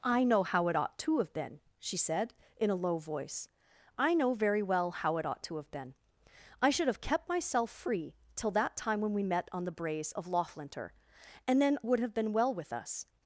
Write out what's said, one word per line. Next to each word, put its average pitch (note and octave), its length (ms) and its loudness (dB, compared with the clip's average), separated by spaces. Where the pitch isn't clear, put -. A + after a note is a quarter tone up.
"I B3 200 4
know A#3 180 6
how F3 260 2
it E3+ 80 2
ought - 240 0
to D#4 200 2
have G3 120 0
been," D3 280 -6
she - 200 -6
said, F#3+ 360 -2
in G#3+ 140 2
a F3+ 120 0
low F3 180 0
voice. D3+ 500 -6
"I D#4 160 2
know C4 200 4
very G#3 280 2
well F3+ 300 2
how E3 260 0
it D#3 80 -2
ought - 180 -4
to E3 140 -8
have D3+ 140 -10
been. C3+ 220 -10
I C#4 80 6
should C#4+ 180 2
have A3 140 -2
kept - 260 -2
myself C#4 420 0
free - 460 -6
till G#3+ 180 -2
that G#3 260 0
time G#3+ 240 -2
when G#3+ 100 0
we G3+ 120 0
met F3+ 280 0
on F3+ 140 -4
the F3 100 -6
braes D#3 380 -4
of E3+ 120 -6
Loughlinter, D#3+ 680 -4
and C4 160 4
then C#4+ 220 4
would A#3 160 2
have A#3 160 -4
been A3 180 0
well A#3+ 180 2
with F3 200 -8
us." - 340 -8